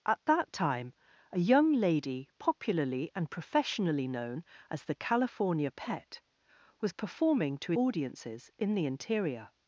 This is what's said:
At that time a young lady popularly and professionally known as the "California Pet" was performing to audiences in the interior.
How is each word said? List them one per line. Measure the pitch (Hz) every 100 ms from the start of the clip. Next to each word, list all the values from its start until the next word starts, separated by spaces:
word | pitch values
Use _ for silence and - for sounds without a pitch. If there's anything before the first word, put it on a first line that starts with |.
At | - -
that | - 320 -
time | - 165 123 123 _ _ - _
a | 185
young | 175 262 311
lady | 277 196 156 135 127 135 _
popularly | - - - 170 139 127 151
and | 190 160
professionally | - - 302 - - 180 147 131
known | 123 120 127 - - -
as | 147
the | -
"California | - - 233 247 - 196 165 143
Pet" | - - 196 - - _ _ _ - _ _
was | 208
performing | - 196 - 320 277 147 143
to | - 175
audiences | 254 185 131 - 120 113 - _
in | 208
the | 208 147
interior. | 131 - 214 180 117 98 _